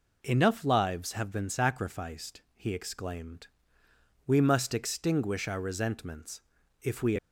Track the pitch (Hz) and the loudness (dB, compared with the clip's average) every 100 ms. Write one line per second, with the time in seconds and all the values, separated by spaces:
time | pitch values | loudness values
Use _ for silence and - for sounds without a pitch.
0 | _ _ - 127 202 226 143 120 95 90 | _ _ 0 4 4 4 2 4 4 -2
1 | 90 113 104 104 98 - 127 131 90 - | -6 -6 -4 -4 -4 0 0 0 -6 -6
2 | 82 80 - - _ _ 113 90 - - | -10 -10 -14 -16 _ _ -6 -4 -8 -8
3 | 90 87 82 82 - _ _ _ _ _ | -8 -8 -10 -14 -20 _ _ _ _ _
4 | _ _ - 139 139 135 - 117 - - | _ _ 2 6 6 4 2 -4 -4 -4
5 | 170 160 107 98 - 98 95 92 113 107 | 0 0 0 -2 -4 -4 -4 -2 -2 -2
6 | 87 78 76 - _ _ _ _ 131 - | -8 -12 -14 -18 _ _ _ _ -6 -2
7 | 120 104 _ | 0 0 _